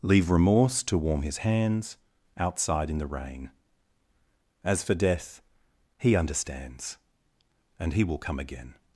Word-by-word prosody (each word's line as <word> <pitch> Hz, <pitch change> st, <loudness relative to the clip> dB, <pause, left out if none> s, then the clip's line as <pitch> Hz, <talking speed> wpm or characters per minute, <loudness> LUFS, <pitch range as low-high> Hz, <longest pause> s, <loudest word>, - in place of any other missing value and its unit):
Leave 95 Hz, -2 st, +5 dB
Remorse 110 Hz, +9 st, +5 dB
to 115 Hz, -7 st, 0 dB
warm 80 Hz, -3 st, -1 dB
his 75 Hz, 0 st, -5 dB
hands 110 Hz, 0 st, 0 dB, 0.4 s
Outside 75 Hz, -1 st, -1 dB
in 75 Hz, -, -3 dB
the 75 Hz, -, -4 dB
rain. 65 Hz, -2 st, -10 dB, 1.1 s
As -, -, +1 dB
for -, -, +1 dB
Death, 90 Hz, -4 st, -1 dB, 0.6 s
he 120 Hz, -3 st, +5 dB
understands, 65 Hz, -6 st, -4 dB, 0.8 s
And 80 Hz, 0 st, -3 dB
he 110 Hz, -, +3 dB
will 80 Hz, -7 st, -3 dB
come 75 Hz, -2 st, -6 dB
again. 65 Hz, -2 st, -12 dB
80 Hz, 135 wpm, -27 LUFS, 70-105 Hz, 1.1 s, Leave